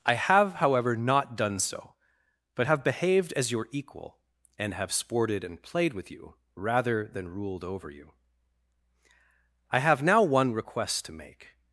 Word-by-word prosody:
I 120 - +5
have, 195 +8 +4
however, 125 -3 +2
not 130 +2 +1
done 105 -3 -2
so, 100 +2 -3 0.6
but 125 - 0
have 155 -4 +1
behaved 175 +6 +2
as 130 -4 -1
your 115 -2 -4
equal, 140 -1 -11 0.4
and 100 -1 -5
have 95 -1 -6
sported 110 -5 -1
and 85 -2 -13
played 170 -1 -1
with 90 - -12
you - - -18 0.2
rather 115 +1 -1
than 95 -4 -10
ruled 95 -1 -9
over 95 -4 -9
you. 70 +2 -21 1.6
I - - +3
have 150 -2 +4
now 210 +7 +6
one 135 - +3
request 110 0 -3
to - - -15
make. 75 -5 -20
120 Hz, 160 wpm, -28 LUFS, 95-140 Hz, 1.6 s, now